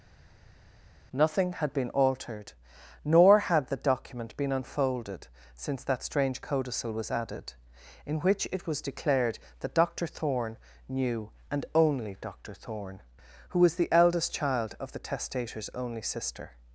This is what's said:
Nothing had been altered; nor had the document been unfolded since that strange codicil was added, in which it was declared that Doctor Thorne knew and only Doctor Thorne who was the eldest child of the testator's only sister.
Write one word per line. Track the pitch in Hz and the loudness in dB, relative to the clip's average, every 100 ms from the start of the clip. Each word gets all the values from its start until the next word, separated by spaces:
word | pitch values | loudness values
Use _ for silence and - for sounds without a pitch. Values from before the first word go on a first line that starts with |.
| _ - - - - - - - - - - | _ -20 -20 -20 -20 -20 -20 -20 -20 -20 -10
Nothing | 131 156 - 180 | 2 2 4 -2
had | 180 147 | -2 -2
been | - 123 | -2 -2
altered; | 135 131 131 - 107 104 - - - - - | 2 2 2 -8 -10 -12 -20 -20 -20 -20 -10
nor | 147 165 185 208 | 4 8 10 8
had | - 165 135 | 6 0 2
the | 135 | -2
document | 139 127 - 123 117 - | 0 0 -2 -10 -8 -4
been | 139 | -2
unfolded | 135 131 - 135 127 107 92 - - - | -2 -4 -2 0 0 -6 -10 -14 -20 -20
since | - - 135 | -10 -6 -4
that | - 131 | -2 -4
strange | - 151 135 127 | -2 0 0 -2
codicil | - 139 127 - 120 | -4 -2 -2 -6 -4
was | 110 110 | -4 -4
added, | 127 113 95 - - - - - - - | -4 -4 -10 -12 -20 -20 -20 -20 -16 -6
in | 151 | 0
which | 180 202 - | 2 0 -2
it | 180 - | -6 -4
was | 151 | -4
declared | - - 156 135 120 - - - | -6 -2 2 2 2 -2 -16 -10
that | 135 | -2
Doctor | - 170 - 165 | 2 0 0 -6
Thorne | - 156 127 113 113 - - - | -4 -2 -2 -4 -8 -18 -20 -6
knew | 131 127 117 107 - - | -2 0 -2 -6 -14 -6
and | 147 - | -6 2
only | 160 160 139 107 95 | 4 4 2 -4 -8
Doctor | 107 - - | -10 -10 -14
Thorne | 101 - 107 98 95 - - - - - | -12 -8 -8 -8 -10 -18 -20 -20 -20 -4
who | 180 | 4
was | 175 170 | 4 4
the | 170 | 2
eldest | 170 175 170 - | 6 6 4 -4
child | - 143 127 110 - | -2 0 0 -2 -6
of | 131 | -8
the | - | -8
testator's | - 135 - 131 117 110 - | -6 -6 -4 -6 -6 -8 -8
only | - 123 113 | -6 -6 -6
sister. | - 117 - - - - - | -6 -6 -8 -10 -16 -16 -20